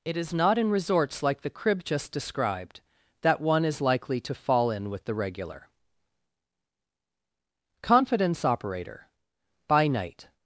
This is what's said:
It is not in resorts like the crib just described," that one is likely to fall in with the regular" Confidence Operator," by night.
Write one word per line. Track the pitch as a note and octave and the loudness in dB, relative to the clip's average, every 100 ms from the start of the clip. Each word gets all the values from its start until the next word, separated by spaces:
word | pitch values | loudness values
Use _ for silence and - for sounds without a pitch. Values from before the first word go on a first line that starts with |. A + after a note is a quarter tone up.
It | E3 E3+ | -6 -6
is | E3 | -4
not | E3+ F3 A3+ | 2 2 2
in | A3 | 2
resorts | G3+ F3 F3+ C#3+ - | 0 2 2 0 0
like | C#3+ C#3 | -2 -2
the | C#3+ | -6
crib | - A3 F#3+ | -2 0 0
just | - C#3+ - | -2 -4 -4
described," | C3 - - A2+ F#2 F#2 - _ _ _ _ | -8 -8 -2 -2 -2 -10 -18 _ _ _ _
that | D#3+ D3+ | 0 2
one | D#3 D#3+ | 2 2
is | D#3+ D3 | 2 0
likely | C3+ B2+ - B2+ | 0 0 0 -6
to | - | -4
fall | C3+ - B2+ A#2+ | -8 0 2 2
in | G#2 G2+ | -2 -6
with | G2+ | -6
the | - | -6
regular" | A2 G2 F#2 F2 D#2 - _ _ _ _ _ _ _ _ _ _ _ _ _ _ _ _ _ _ _ _ _ | -4 -4 -6 -10 -12 -18 _ _ _ _ _ _ _ _ _ _ _ _ _ _ _ _ _ _ _ _ _
Confidence | - A#3+ C4+ A3 F#3 E3+ | 4 4 4 0 0 2
Operator," | C#3+ A#2+ G#2 F#2 F2 G#2+ - _ _ _ _ _ - | 0 0 -2 -6 -8 -14 -20 _ _ _ _ _ 2
by | D3+ D#3 | 2 4
night. | B2 F2+ - - _ | 0 -4 -12 -20 _